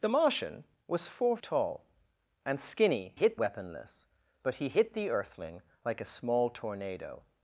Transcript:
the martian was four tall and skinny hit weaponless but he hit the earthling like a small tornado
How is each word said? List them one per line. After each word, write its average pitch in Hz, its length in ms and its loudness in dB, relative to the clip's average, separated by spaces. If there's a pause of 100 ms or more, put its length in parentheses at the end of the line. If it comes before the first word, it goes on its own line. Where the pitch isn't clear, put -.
the 214 80 0
martian 247 540 2 (240)
was 170 200 -2
four 240 340 2
tall 110 440 -2 (580)
and 139 160 -2
skinny 127 560 2
hit 214 260 2
weaponless 95 720 -4 (340)
but 131 140 -2
he 143 120 -4
hit 220 260 2
the 208 160 -2
earthling 90 520 -4 (220)
like 117 160 -4
a - 40 -6
small 120 460 0
tornado 98 720 -8 (220)